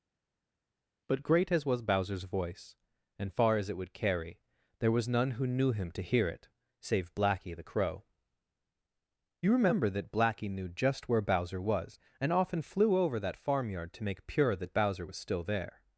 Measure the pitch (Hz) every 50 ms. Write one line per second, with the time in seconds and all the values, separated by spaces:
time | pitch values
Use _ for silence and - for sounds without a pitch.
0 | _ _ _ _ _ _ _ _ _ _ _ _ _ _ _ _ _ _ _ _
1 | _ - 135 131 - - 156 170 185 - 180 160 143 139 123 123 117 104 98 95
2 | 92 98 101 90 90 92 - 95 87 85 87 - - - - _ _ _ _ _
3 | _ _ _ - 104 95 - - 117 113 110 107 98 101 95 90 92 - _ -
4 | 113 101 92 87 80 87 - _ _ _ _ _ _ _ _ _ 113 113 113 120
5 | 110 120 123 120 127 135 123 110 135 127 123 127 135 131 117 104 92 85 - -
6 | 87 - - 123 101 85 - - - _ _ _ _ _ _ _ - - 117 98
7 | 87 85 _ - 101 101 98 92 - 92 85 82 80 - - 107 98 85 85 -
8 | _ _ _ _ _ _ _ _ _ _ _ _ _ _ _ _ _ _ _ _
9 | _ _ _ _ _ _ _ _ - 185 233 254 233 180 196 190 127 101 95 98
10 | 92 - - 107 113 113 110 - 110 101 98 95 92 90 87 - 127 135 135 -
11 | - - 120 110 101 98 95 87 87 85 95 92 92 107 107 90 - - - _
12 | _ _ _ _ 131 151 170 185 185 - - 165 143 - - 196 214 226 190 185
13 | 180 156 123 107 98 92 85 - _ - 139 139 127 107 98 87 85 85 - -
14 | 113 101 95 - _ - - - 147 123 101 87 90 - _ 110 107 101 95 90
15 | 87 78 - - - - 101 87 85 95 104 98 85 - - _ _ _ _